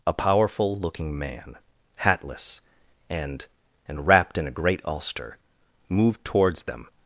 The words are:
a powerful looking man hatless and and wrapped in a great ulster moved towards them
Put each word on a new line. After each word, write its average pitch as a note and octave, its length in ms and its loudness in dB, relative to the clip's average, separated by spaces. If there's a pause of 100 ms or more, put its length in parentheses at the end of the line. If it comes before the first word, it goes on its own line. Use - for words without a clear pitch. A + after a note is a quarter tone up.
a F#2 60 0
powerful G2+ 600 2
looking E2 420 -6
man C2+ 400 -10 (400)
hatless - 640 -2 (480)
and C#3+ 360 -6 (400)
and D2 220 -6
wrapped F#2 300 6
in D#2 100 -2
a C2 40 -8
great E2+ 340 0
ulster C#2+ 520 -8 (520)
moved G#2+ 340 2
towards F#2 420 2
them A#1 220 -12 (200)